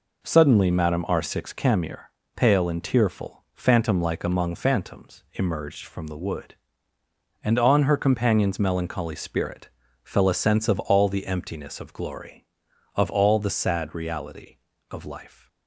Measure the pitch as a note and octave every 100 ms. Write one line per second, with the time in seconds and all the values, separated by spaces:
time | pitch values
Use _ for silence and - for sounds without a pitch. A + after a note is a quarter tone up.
0 | _ _ - E3 D3+ A2 F#2 F2+ F2 F2
1 | F2 F2 D#2+ - - - C3+ G2+ E2 -
2 | - _ _ - A#2+ G2 F2 E2+ - B2+
3 | G#2 - - - _ _ - A#2+ A2+ F#2
4 | E2+ E2 F#2 F2+ F2 E2+ C3+ B2 - -
5 | - - _ - F#2 D#2+ D2 - - -
6 | D#2 D2+ F#2+ E2+ - - _ _ _ _
7 | _ _ _ _ G#2+ A#2+ A#2+ D3 C#3 C#3+
8 | C#3 B2+ B2 A2 G2+ - G2 F#2 F2+ -
9 | E2 D#2 - F#2 D#2 - - _ _ _
10 | - G#2 F#2+ F#2 A2 G#2+ G#2+ G2 - G2
11 | G2+ G2 F#2+ F2+ - D#2+ C#2+ - D#2+ -
12 | E2 C#2 - - _ _ _ _ _ -
13 | F#2+ G2+ G2+ G#2+ G2+ - F#2+ E2+ D#2 E2
14 | E2 D#2+ D2 D2+ - _ _ _ _ F2
15 | D#2+ D2 - _ _ _